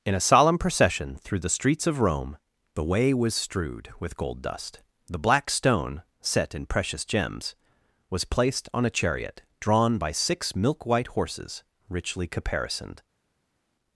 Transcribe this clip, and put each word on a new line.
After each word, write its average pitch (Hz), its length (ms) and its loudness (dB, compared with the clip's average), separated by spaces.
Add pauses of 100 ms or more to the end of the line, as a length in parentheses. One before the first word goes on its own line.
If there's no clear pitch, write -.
In 98 120 0
a 90 120 0
solemn 151 300 8
procession 92 600 2
through - 240 -4
the 87 160 -2
streets 147 280 0
of 151 140 0
Rome, 73 380 2 (360)
the 78 120 -2
way 117 280 2
was 117 220 0
strewed 69 540 -6 (100)
with - 160 -8
gold 65 260 -6
dust; - 400 -10 (260)
the - 100 -6
black 117 320 2
stone, 78 540 0 (180)
set - 340 -2
in 69 100 -6
precious - 380 -4
gems, 62 500 -4 (560)
was 92 140 -2
placed - 480 -2
on 120 140 0
a 113 100 -2
chariot - 460 -2 (180)
drawn 113 380 4
by 78 140 -2
six - 440 -2
milk 117 300 0
white 120 220 0
horses - 560 -6 (260)
richly 87 380 -4
caparisoned. - 760 -6 (960)